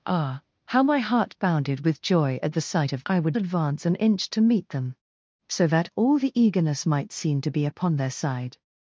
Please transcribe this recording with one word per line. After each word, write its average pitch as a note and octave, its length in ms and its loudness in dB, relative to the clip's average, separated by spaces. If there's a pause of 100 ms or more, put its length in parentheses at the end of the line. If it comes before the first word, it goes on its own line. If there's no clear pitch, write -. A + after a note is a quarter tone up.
Ah, C#3+ 360 -2 (260)
how C4 160 2
my C#4+ 160 2
heart A3+ 400 -2
bounded D3 460 0
with D#3+ 160 0
joy D3 400 2
at D#3 120 -2
the D#3+ 80 0
sight D3 320 -2
of B2+ 120 -8
I F#3 140 0
would D#3+ 180 0
advance F3 500 -2
an E3+ 120 2
inch G#3+ 340 0
to A3 100 0
meet A3+ 280 2
them, C3 260 -6 (520)
so - 200 0
that E3 280 2
all C4 240 2
the B3+ 160 -2
eagerness E3+ 520 2
might D3 260 0
seem C#3+ 300 -2
to D3+ 80 -2
be D3 140 0
upon D#3 320 -2
their C3+ 140 -2
side. B2+ 460 -6 (240)